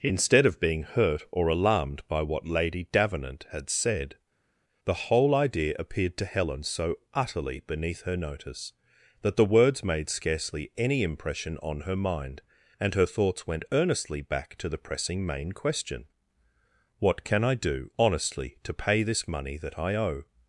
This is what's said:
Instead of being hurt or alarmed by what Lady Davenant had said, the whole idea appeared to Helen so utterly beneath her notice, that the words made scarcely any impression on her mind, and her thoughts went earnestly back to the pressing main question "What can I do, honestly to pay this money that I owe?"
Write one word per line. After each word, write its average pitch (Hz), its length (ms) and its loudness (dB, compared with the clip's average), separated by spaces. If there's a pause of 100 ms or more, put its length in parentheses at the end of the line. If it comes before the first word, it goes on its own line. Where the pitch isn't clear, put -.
Instead 120 460 4
of 92 120 0
being 82 220 0
hurt 80 500 0
or 87 160 2
alarmed 82 600 2
by 78 160 0
what 76 240 -4
Lady 82 440 0
Davenant 80 600 0
had 71 180 -8
said, 78 460 -2 (680)
the - 260 -4
whole 135 240 6
idea 123 460 2
appeared 90 380 -2
to 101 80 -4
Helen 76 380 -2
so - 340 -2 (160)
utterly 71 480 -4
beneath 82 420 -6
her 90 140 -2
notice, 73 560 -8 (480)
that 101 160 0
the 110 80 8
words 117 380 6
made 80 260 0
scarcely - 680 -4
any 123 260 0
impression 78 560 -4
on 76 220 -4
her 95 160 -4
mind, 76 440 -4 (380)
and 101 160 -2
her 92 120 6
thoughts - 400 0
went 80 240 -4
earnestly 135 500 0
back - 360 -4
to 90 120 -6
the 71 80 -2
pressing 90 480 -4
main 78 280 -4
question - 520 -6 (920)
"What 95 240 2
can 107 220 2
I 131 100 4
do, 69 420 -2
honestly 78 680 2
to 87 80 -6
pay 107 320 2
this 110 240 -2
money 71 300 -4
that 76 200 -8
I 92 160 -2
owe?" 85 300 -2 (240)